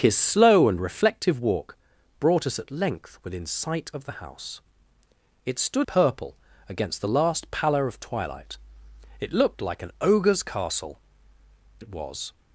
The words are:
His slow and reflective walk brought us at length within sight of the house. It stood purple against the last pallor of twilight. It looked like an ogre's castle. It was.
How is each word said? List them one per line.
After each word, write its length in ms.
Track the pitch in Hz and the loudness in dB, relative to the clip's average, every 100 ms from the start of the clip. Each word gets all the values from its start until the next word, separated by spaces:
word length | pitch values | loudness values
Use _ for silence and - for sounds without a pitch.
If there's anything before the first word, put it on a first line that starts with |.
His 160 | 113 - | 4 2
slow 500 | - 202 233 196 120 | 0 6 8 8 6
and 140 | 90 | 2
reflective 600 | 90 - 214 - - 131 | -4 2 0 2 -2 0
walk 340 | 117 90 - - _ _ _ _ | 0 -2 -4 -20 _ _ _ _
brought 280 | 151 175 139 | 2 2 0
us 100 | - | -6
at 140 | - | -10
length 480 | 143 190 87 - - | -4 -4 -4 -12 -16
within 220 | 92 90 | -10 -8
sight 460 | 82 - - 165 156 | -8 -6 -4 -6 -6
of 120 | 143 | -12
the 80 | 135 | -12
house. 460 | - 71 67 - - _ _ _ _ _ _ _ _ | -12 -14 -14 -16 -16 _ _ _ _ _ _ _ _
It 140 | - 127 | -6 -4
stood 260 | - 262 285 | -2 0 2
purple 480 | 185 151 - 69 - _ - - | 4 4 2 -12 -14 _ -20 -12
against 320 | 92 101 - | -4 -4 -2
the 60 | 104 | 0
last 460 | 127 170 156 - | 2 2 -2 -6
pallor 340 | - 156 143 131 | -2 0 2 -2
of 140 | - | -6
twilight. 580 | - 117 80 69 - - - - - - - - | -8 -6 -6 -8 -14 -20 -18 -20 -20 -20 -20 -10
It 120 | 107 | -4
looked 300 | 196 - - | 0 0 0
like 180 | 95 87 | -6 -6
an 100 | 85 - | -10 -2
ogre's 420 | 185 214 190 196 | 2 4 4 0
castle. 560 | - 107 87 - 76 - _ _ _ _ - _ - - | -4 -6 -4 -6 -10 -14 _ _ _ _ -20 _ -20 -20
It 160 | 110 | -14
was. 380 | 90 71 - - _ _ | -10 -10 -10 -14 _ _